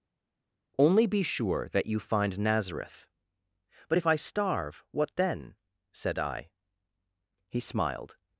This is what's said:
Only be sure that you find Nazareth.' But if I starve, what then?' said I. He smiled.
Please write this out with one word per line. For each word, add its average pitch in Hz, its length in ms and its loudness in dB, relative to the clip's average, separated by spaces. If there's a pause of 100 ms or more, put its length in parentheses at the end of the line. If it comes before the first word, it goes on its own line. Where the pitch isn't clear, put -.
(760)
Only 185 300 6
be 196 160 0
sure 82 460 -2
that 98 160 0
you 107 140 -2
find 101 400 0
Nazareth.' 101 680 -2 (800)
But 175 120 2
if 180 100 0
I 160 100 4
starve, 143 760 -2
what 147 240 -2
then?' 107 400 -4 (360)
said 82 260 -4
I. 69 340 -6 (1000)
He 123 100 -4
smiled. 78 560 -2 (240)